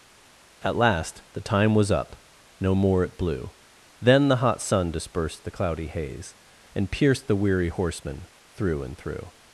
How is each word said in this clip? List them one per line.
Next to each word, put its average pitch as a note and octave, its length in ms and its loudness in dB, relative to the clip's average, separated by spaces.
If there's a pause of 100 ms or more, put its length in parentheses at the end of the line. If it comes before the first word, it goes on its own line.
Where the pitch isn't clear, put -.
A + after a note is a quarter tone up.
(640)
At E2+ 120 0
last, G2 560 0
the G#2 80 -10
time G#2+ 340 2
was G#2 160 4
up, - 340 -4 (360)
no F#2+ 140 2
more F#2+ 280 4
it - 160 -4
blew, D2+ 340 -4 (480)
Then C3+ 260 6
the C3 100 4
hot A#2+ 220 0
Sun F2+ 320 0
dispersed D#2+ 540 -6
the G#2 60 -10
cloudy E2 360 -4
haze, D#2 480 -10 (400)
And G2 160 -2
pierced C#3 360 2
the G#2 80 2
weary F#2 340 2
horseman E2 580 -6 (240)
through D#2 320 -4
and C2 140 -12
through. - 340 -10 (220)